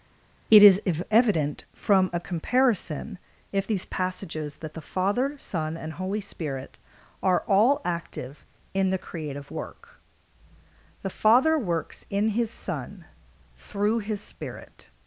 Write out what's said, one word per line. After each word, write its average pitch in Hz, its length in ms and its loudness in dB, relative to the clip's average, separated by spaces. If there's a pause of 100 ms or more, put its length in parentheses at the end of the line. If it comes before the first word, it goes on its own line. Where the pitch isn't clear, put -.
(500)
It 208 140 10
is 196 180 8 (300)
evident 165 600 2
from 190 400 2
a 175 80 -2
comparison 180 1000 -2 (320)
if 196 180 -2
these 202 180 -2
passages 165 720 -6
that - 180 -8
the - 80 -8
Father, 208 560 -2
Son 160 380 -4
and 151 180 -8
Holy 185 260 -4
Spirit 139 580 -8 (440)
are 185 260 2
all 226 360 2
active 151 640 -6 (260)
in 190 180 2
the 185 80 0
creative 147 540 -8
work. - 520 -10 (1000)
The 196 60 -4
Father 254 480 2
works 175 520 -4
in 208 200 0
His 214 220 -2
Son, 147 540 -8 (520)
through 208 420 0
His 202 220 -4
Spirit. - 680 -12 (180)